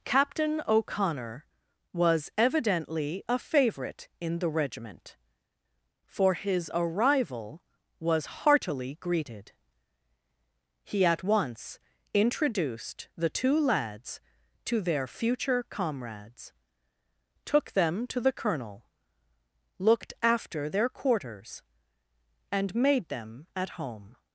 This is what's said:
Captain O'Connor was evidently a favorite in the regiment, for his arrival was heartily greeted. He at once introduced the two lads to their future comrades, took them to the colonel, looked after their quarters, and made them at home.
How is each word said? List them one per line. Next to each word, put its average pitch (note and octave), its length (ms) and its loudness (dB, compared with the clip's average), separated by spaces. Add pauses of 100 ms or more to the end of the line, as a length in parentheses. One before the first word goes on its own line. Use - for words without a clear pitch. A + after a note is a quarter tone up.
Captain D4+ 640 2
O'Connor D3+ 760 0 (480)
was E3 440 2
evidently F#3 920 0
a B3 100 0
favorite G#3 680 0 (140)
in E3 180 -2
the E3+ 100 0
regiment, B2+ 680 -4 (880)
for F#3+ 300 2
his F#3 380 -2
arrival E3+ 920 0 (360)
was D#3+ 480 0
heartily C#3+ 540 2
greeted. A#2+ 500 -4 (1300)
He G3 180 2
at E3+ 220 4
once F3+ 560 0 (340)
introduced G#3 920 0 (100)
the E3 120 0
two C#4 300 2
lads C3 600 -2 (460)
to A3+ 160 0
their D3 260 0
future B3 560 -2
comrades, B2 880 -6 (960)
took - 260 2
them F#3 360 2
to - 120 -2
the B3+ 140 2
colonel, A#2+ 500 -6 (960)
looked A3 340 2 (100)
after A3 460 0
their G3+ 220 0
quarters, B2 720 -4 (880)
and G3 240 0
made C4 320 2
them A#2 380 -8 (100)
at F#3 140 -4
home. A2+ 460 -8 (180)